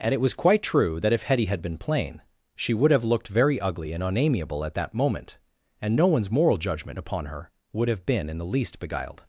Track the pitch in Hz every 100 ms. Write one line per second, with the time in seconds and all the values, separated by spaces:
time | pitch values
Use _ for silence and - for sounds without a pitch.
0 | 113 123 131 - 175 214 - 151 92 80
1 | 104 113 - 131 95 95 85 80 - 151
2 | 76 - _ _ _ - - 110 151 139
3 | 117 117 - 104 143 131 95 85 78 82
4 | 92 98 156 113 73 73 78 - 80 113
5 | 139 87 - - _ _ _ _ 107 117
6 | 185 143 98 123 165 95 90 78 - 65
7 | - 90 73 73 78 _ _ 107 120 104
8 | - 117 78 82 85 131 120 - 78 73
9 | 67 -